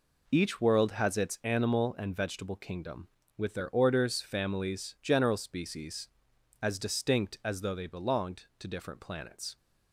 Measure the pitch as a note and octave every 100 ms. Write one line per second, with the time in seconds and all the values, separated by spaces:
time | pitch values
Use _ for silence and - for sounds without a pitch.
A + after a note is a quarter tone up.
0 | _ _ _ D#3 G3+ - A#2 A2 A2 -
1 | G#2 G#2 F#2+ - A#2 A#2 A#2+ A#2 A#2+ A#2+
2 | G2 F#2+ F#2+ - F#2+ F#2+ - F2+ E2 C2
3 | F#2 _ _ - G#2 - F2+ A#2+ B2+ B2+
4 | B2 - - G2+ G2 G2 F#2+ F#2+ - -
5 | - C#3 B2 G#2 - F2+ E2+ D#2 D#2 -
6 | - _ _ _ _ _ G#2+ G2 G2+ -
7 | - B2 G2+ - A2 G2 G2+ F#2 F#2 F2
8 | G2+ B2+ F#2 F2+ - _ G2 F2+ - C#2+
9 | - F2 A#1+ - - - _ _ _